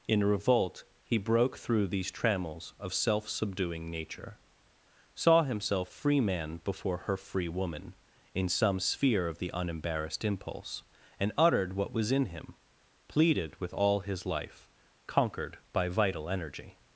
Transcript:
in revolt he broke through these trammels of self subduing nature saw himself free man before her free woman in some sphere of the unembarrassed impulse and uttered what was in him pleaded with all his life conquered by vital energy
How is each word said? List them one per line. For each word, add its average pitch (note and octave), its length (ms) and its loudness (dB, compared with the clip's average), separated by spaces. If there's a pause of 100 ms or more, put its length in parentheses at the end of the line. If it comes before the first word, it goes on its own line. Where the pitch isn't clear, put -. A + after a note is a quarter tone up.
in G#2+ 160 4
revolt G2+ 600 2 (180)
he A2+ 160 0
broke A2+ 380 2
through G#2+ 300 2
these F#2 220 -2
trammels F2+ 720 -2
of G2 140 -6
self G#2+ 360 0
subduing E2+ 640 -4
nature E2 480 -10 (760)
saw E3 300 4
himself G#2 460 -2
free C#3+ 300 2
man E2+ 440 0
before F#2 420 -2
her F#2+ 120 0
free F2+ 320 -2
woman F2 460 -4 (380)
in F#2+ 160 0
some F#2+ 300 2
sphere G2+ 480 0
of E2 100 -4
the F2+ 160 -4
unembarrassed E2 720 -4
impulse - 580 -6 (360)
and G2+ 180 0
uttered A#2+ 360 4
what G2 200 -2
was A2 180 0
in C3+ 160 2
him D#2+ 280 -12 (520)
pleaded B2+ 520 2
with F2+ 160 -4
all G2+ 240 4
his F#2 260 -4
life D#2+ 460 -4 (340)
conquered G#2+ 540 -2 (120)
by F2+ 160 0
vital F2+ 420 0
energy E2 500 -6 (160)